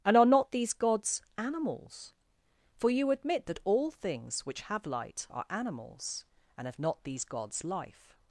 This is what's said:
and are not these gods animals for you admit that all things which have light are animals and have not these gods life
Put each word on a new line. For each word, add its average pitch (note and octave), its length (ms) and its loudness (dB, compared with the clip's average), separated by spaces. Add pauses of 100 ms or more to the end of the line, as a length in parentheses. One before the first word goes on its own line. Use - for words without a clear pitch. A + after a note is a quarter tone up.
and G#3+ 140 8
are A#3 80 12
not C4 260 6
these A#3+ 220 -2
gods A3 480 0 (160)
animals B3+ 760 -6 (640)
for A#3 140 2
you C4+ 220 2
admit C#4 340 -2
that E3+ 180 -6
all C4 280 2
things A#2 540 -8
which C3+ 160 -8
have G#3 240 -6
light A#2+ 440 -8
are - 200 -8
animals - 760 -8 (320)
and B2 100 -10
have B2+ 120 -10
not D3+ 240 -2
these C3+ 200 -8
gods A2 400 -8
life - 540 -10 (140)